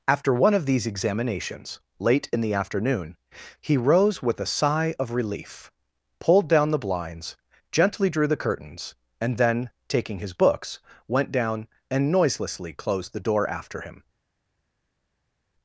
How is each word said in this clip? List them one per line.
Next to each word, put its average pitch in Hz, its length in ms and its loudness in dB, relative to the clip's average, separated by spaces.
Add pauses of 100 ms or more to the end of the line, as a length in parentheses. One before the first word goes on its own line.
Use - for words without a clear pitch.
After 139 260 2
one 180 220 4
of 175 100 0
these 127 220 0
examinations, 101 920 -4 (200)
late 123 340 2
in 117 80 0
the 107 140 0
afternoon, 98 640 -2 (420)
he 151 180 0
rose 175 420 4
with 120 200 0
a 101 80 -4
sigh 156 500 0
of 120 140 -2
relief, 120 600 -4 (480)
pulled 175 300 4
down 151 220 4
the 151 100 0
blinds, 85 560 -6 (340)
gently 196 380 2
drew 151 160 2
the 147 180 -2
curtains, 78 520 -6 (260)
and 117 160 -2
then, 120 320 2 (180)
taking 110 300 -2
his 90 160 -8
books, - 460 2 (280)
went 131 240 0
down 113 360 -2 (240)
and 139 200 2
noiselessly 110 640 -2
closed 95 400 -4
the 107 60 -6
door 104 280 0
after - 340 -8
him. - 220 -14 (1600)